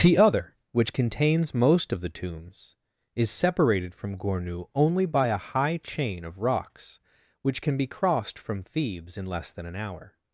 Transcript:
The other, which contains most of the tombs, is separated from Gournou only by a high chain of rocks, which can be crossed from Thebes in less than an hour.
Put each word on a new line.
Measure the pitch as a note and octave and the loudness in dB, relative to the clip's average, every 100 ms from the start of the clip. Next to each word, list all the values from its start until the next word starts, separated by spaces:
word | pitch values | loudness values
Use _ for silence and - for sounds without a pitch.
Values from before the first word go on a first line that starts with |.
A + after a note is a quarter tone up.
The | F3 E3 | 8 8
other, | G#3+ G#2 - _ _ | 6 4 -4 _ _
which | A#2+ A#2 | 0 0
contains | - A#2+ - D3+ E3 D#3+ | 0 -2 2 2 2 0
most | A#2+ B2 F3 - | 2 4 4 2
of | F#2 | -4
the | F2 | -4
tombs, | - F2+ E2 E2+ - - _ _ _ _ | -6 -8 -8 -14 -20 -20 _ _ _ _
is | - A2+ | -2 0
separated | - F3 F3+ C#3 G2 F2+ | 2 0 4 4 4 -2
from | - G2+ F#2+ | -8 -8 -4
Gournou | G2 F#2 F2 F2 F2+ | -2 -2 -2 -8 -6
only | C#3 D#3 F3 | 0 2 2
by | F#3 D3 B2 | 0 0 0
a | G2+ | -2
high | - - C#3+ E3 | -2 -2 0 -2
chain | - - B2+ F2+ | -6 -4 -4 -4
of | E2 F#2 | -10 -4
rocks, | A#2 A#2+ - - - - _ _ _ _ | -2 -2 -4 -18 -20 -20 _ _ _ _
which | C3+ C3 | -4 -2
can | - C3+ | -2 0
be | |
crossed | C3+ - F#3+ C#3+ G#2 - | -2 0 2 2 -2 -12
from | - G2+ | -8 -8
Thebes | F#2 D#3 C3+ F2+ E2+ G2+ | -4 -4 -4 -6 -10 -8
in | F#2 | -6
less | F2 - | -6 -6
than | - F2+ | -10 -8
an | F#2 | -8
hour. | G#2+ F2+ - _ _ | -8 -10 -16 _ _